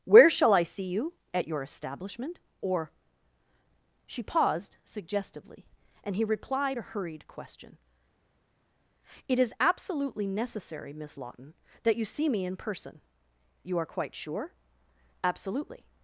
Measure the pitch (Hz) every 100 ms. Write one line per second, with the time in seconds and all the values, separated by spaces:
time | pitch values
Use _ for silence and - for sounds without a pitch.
0 | - 208 311 - 254 190 170 - 185 180
1 | 311 _ _ 180 151 151 139 - 135 131
2 | 196 - 277 349 _ _ 185 180 156 _
3 | _ _ _ _ _ _ _ _ _ _
4 | - - 214 330 226 160 - - - -
5 | 165 202 190 147 - - - - _ _
6 | - 190 214 214 - 269 277 269 - 208
7 | 175 156 - - 135 - - - _ _
8 | _ _ _ _ _ _ _ _ _ _
9 | _ - - 247 233 - 294 - - 311
10 | 277 - 196 196 240 208 - 151 135 151
11 | 151 - 123 - 139 - _ - 233 220
12 | 220 - 311 220 180 185 - 185 - -
13 | _ _ _ _ _ _ 175 175 160 -
14 | 147 - 156 165 330 _ _ _ _ _
15 | _ _ 180 175 196 240 - - - _